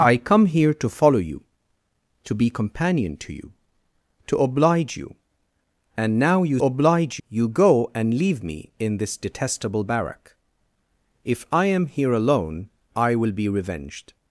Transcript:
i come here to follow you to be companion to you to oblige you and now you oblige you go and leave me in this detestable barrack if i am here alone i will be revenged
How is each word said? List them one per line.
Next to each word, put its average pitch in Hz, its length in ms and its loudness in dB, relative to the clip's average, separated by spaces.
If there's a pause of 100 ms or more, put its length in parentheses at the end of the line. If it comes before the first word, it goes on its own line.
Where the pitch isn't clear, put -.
i 120 140 4
come 208 300 4
here 156 260 2
to 123 160 -2
follow 143 300 4
you 80 240 -8 (800)
to - 100 -6
be 117 160 2
companion 117 680 -2
to - 160 -14
you - 180 -14 (760)
to - 120 -2
oblige 151 600 2
you - 200 -14 (800)
and 110 220 0
now 170 240 2
you 143 180 0
oblige 143 680 0
you 113 220 -2
go 139 440 4
and 113 200 0
leave 151 280 0
me 78 380 -10
in 107 180 -2
this 104 200 -6
detestable 107 680 -6
barrack 107 500 -6 (920)
if 120 260 -4
i 175 140 2
am 185 220 0
here 135 260 0
alone 107 560 0 (260)
i 120 200 0
will 113 180 0
be 104 160 -2
revenged 90 640 -6 (160)